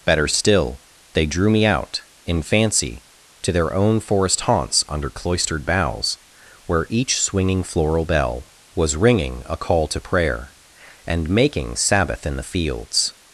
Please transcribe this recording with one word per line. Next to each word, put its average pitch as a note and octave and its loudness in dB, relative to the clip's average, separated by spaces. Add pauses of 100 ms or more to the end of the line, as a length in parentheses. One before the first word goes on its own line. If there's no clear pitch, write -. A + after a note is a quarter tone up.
Better D#2 4
still, D2 2 (320)
they E2 2
drew F2 0
me A2 4
out, - -2 (220)
in E2 -2
fancy, G2 0 (380)
to - -2
their E2+ 0
own G#2+ 2
forest F#2+ 0
haunts F#2 0
under D2 -4
"cloistered F2 -4
boughs," D2 -2 (480)
where E2 0
each A#2 0
swinging F#2+ 0
"floral D#2+ 0
bell" C2 -2 (220)
was D#2+ 0
ringing D#2 2
"a E2 -6
call D#2+ 0
to - -6
prayer," C2+ -2 (500)
and E2 -2
making F#2+ 0
"Sabbath F2 0
in C#2+ -4
the C2+ -6
fields." C#2 -4 (200)